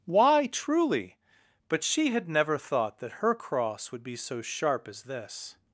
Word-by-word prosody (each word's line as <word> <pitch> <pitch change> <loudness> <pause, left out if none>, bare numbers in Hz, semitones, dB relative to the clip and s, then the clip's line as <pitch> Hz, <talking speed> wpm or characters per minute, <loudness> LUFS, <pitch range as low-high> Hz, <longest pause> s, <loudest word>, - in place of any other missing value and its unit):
Why, 270 - +6
truly? 315 +7 0 0.5
But - - 0
she 310 -3 +3
had 235 -5 -1
never 155 -1 +2
thought 110 -6 -2
that 125 - -11
her 230 +1 +4
cross 115 - -4
would 120 -2 -11
be 125 -2 -9
so 120 0 -6
sharp 135 0 -1
as 105 +1 -13
this. 130 -1 -10
150 Hz, 165 wpm, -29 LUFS, -, 0.5 s, Why